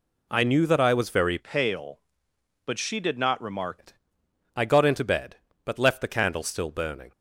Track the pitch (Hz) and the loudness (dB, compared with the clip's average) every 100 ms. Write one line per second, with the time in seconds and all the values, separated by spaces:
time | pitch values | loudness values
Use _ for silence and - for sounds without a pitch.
0 | _ _ _ 113 120 139 160 156 127 123 | _ _ _ 0 2 4 4 4 4 2
1 | 113 101 87 85 - 147 123 90 73 69 | 0 0 0 -2 -4 -2 -2 -2 -8 -18
2 | _ _ _ _ _ _ - 123 - 220 | _ _ _ _ _ _ -10 -6 -6 -4
3 | 175 123 131 123 110 98 92 - - _ | -4 0 -2 -2 -6 -6 -8 -8 -20 _
4 | _ _ _ _ _ - 113 143 147 135 | _ _ _ _ _ -6 4 4 4 0
5 | 110 85 - - _ _ - 120 127 - | 0 -2 -2 -20 _ _ -10 2 2 2
6 | 110 117 98 82 - - 82 80 80 69 | -6 0 0 -2 -6 -6 -6 -4 -6 -6
7 | 64 _ | -16 _